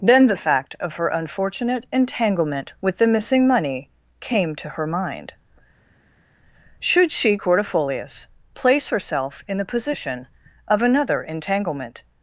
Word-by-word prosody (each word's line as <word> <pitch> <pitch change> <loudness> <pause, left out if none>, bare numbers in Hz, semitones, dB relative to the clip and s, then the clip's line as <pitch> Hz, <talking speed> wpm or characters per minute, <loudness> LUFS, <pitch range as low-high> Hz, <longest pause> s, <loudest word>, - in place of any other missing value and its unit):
Then 260 +5 +8
the 205 -7 +1
fact 135 +1 0
of 170 -3 -6
her 170 0 -1
unfortunate 195 +9 -3
entanglement 195 - -1
with 190 -1 -1
the 230 - +4
missing 230 +4 +4
money 140 - 0 0.3
came 185 -10 -1
to 150 - -10
her 155 +1 -5
mind. 175 +4 -6 1.5
Should 355 -3 +5
she 210 -3 +4
cordifolius 180 -8 0 0.3
place 265 +2 +3
herself 140 -8 -3
in 200 -1 -5
the 200 -1 -4
position 225 - -1 0.4
of 210 +1 +2
another 265 +4 +2
entanglement? 160 -6 -5
195 Hz, 130 wpm, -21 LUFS, 155-240 Hz, 1.5 s, Then